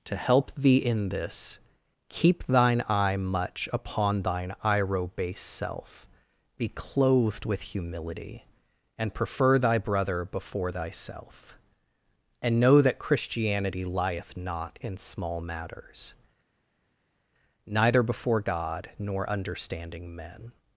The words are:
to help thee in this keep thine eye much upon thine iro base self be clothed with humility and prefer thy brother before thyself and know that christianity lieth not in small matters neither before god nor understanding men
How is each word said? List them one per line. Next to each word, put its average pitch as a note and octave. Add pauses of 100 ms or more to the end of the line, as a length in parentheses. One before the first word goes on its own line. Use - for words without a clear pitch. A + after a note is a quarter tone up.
to -
help B2+
thee C3
in A2+
this - (480)
keep -
thine A#2+
eye G2+
much F#2
upon G#2
thine F2+ (100)
iro G2
base F2+
self - (500)
be A#2
clothed C3
with A2
humility E2+ (520)
and A2
prefer C3
thy A#2
brother G2
before F#2
thyself - (840)
and A#2
know C#3
that C3
christianity G2+
lieth F2+
not E2+
in G2+
small E2+
matters - (1500)
neither A#2
before A2+
god E2+
nor G2+
understanding E2+
men E2+ (240)